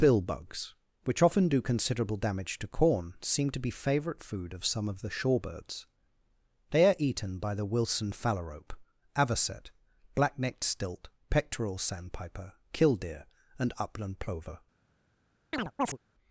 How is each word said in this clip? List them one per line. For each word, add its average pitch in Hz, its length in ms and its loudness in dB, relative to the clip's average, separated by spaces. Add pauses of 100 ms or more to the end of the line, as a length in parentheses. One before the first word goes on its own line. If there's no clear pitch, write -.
Bill 127 200 8
bugs, 76 520 -8 (320)
which - 160 0
often 175 260 6
do 143 140 4
considerable 113 560 0
damage 98 400 -4
to 101 100 -8
corn, 98 540 2
seem 143 300 0
to 135 80 -6
be 127 100 -2
favorite 147 540 -2
food 90 280 -8
of 92 140 -10
some 107 240 -2
of 98 140 -8
the 107 80 -8
shorebirds. - 800 -2 (840)
They 165 140 6
are 196 120 6
eaten 110 400 -2
by 104 160 -2
the 104 120 -2
Wilson 107 480 2
phalarope, 85 580 -4 (460)
avocet, - 540 0 (440)
black 139 240 2
necked 127 240 -2
stilt, - 460 -4 (200)
pectoral 110 480 0
sandpiper, 90 760 -6 (180)
killdeer, 95 540 2 (320)
and 127 200 -2
upland 101 420 -6
plover. 87 420 -8 (1700)